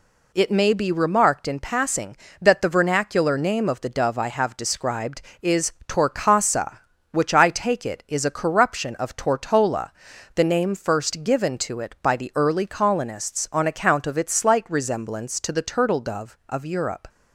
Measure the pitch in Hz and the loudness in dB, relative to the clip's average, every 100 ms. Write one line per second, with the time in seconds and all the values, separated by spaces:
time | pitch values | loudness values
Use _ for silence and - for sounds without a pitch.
0 | _ _ _ 180 196 202 208 208 196 165 | _ _ _ 0 2 4 2 2 0 0
1 | 165 208 196 143 - 139 - 240 262 - | 2 4 4 2 -4 -6 -4 -4 -2 -4
2 | 101 107 - - 190 185 185 180 180 185 | -8 -14 -20 2 4 4 2 2 2 0
3 | 208 185 151 139 165 220 208 127 127 135 | 0 2 2 2 0 0 -2 -2 -4 0
4 | 120 117 117 135 127 - 117 - 127 117 | 0 0 -4 -2 -4 -2 -6 -4 -4 -4
5 | 117 143 - - 175 170 160 - - - | -6 -10 -20 -6 0 0 -2 -8 -6 0
6 | 143 - - 208 202 120 80 - _ _ | 0 0 2 4 2 -2 -4 -10 _ _
7 | _ 160 156 156 170 - 240 247 - 85 | _ -2 2 6 6 4 -4 -2 -4 -8
8 | _ 147 139 - 170 180 247 - 127 113 | _ -4 -2 -2 0 2 2 0 -8 -6
9 | 127 - - 131 - 220 208 101 62 _ | -8 -4 -4 -4 2 2 2 0 -6 _
10 | - - - - 165 170 185 196 - 156 | -20 -20 -6 0 2 2 0 -2 0 0
11 | - 165 156 262 180 127 - 120 113 - | -2 -6 0 0 0 -4 -6 -6 -8 -2
12 | 135 127 127 147 147 165 196 - 208 190 | 0 0 -2 0 0 0 -4 0 0 0
13 | 120 107 - - - 156 160 - 196 147 | -2 -6 -8 -8 -4 -2 -2 0 0 2
14 | 147 143 160 - 220 226 - 156 127 117 | 0 -4 -2 0 2 2 0 -4 -2 -4
15 | 113 110 123 - - 156 156 - 240 156 | -4 -8 -6 -8 -4 -4 -4 -2 0 0
16 | 120 104 113 _ - 135 147 180 143 87 | -4 -8 -10 _ -10 -8 -6 -4 -4 -6
17 | - _ _ | -14 _ _